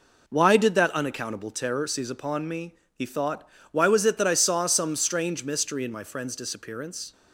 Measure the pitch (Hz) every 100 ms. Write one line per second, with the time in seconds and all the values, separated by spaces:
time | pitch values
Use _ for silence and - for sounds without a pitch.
0 | _ _ _ 143 180 214 220 185 170 156
1 | 143 - 113 107 107 - 127 127 151 -
2 | 123 127 143 147 156 165 170 _ _ _
3 | 127 151 143 156 - - - 151 180 220
4 | 214 - 190 170 - 170 175 - 160 151
5 | - 175 170 156 127 147 - 143 127 110
6 | 101 135 127 120 120 117 - 113 156 180
7 | - _ _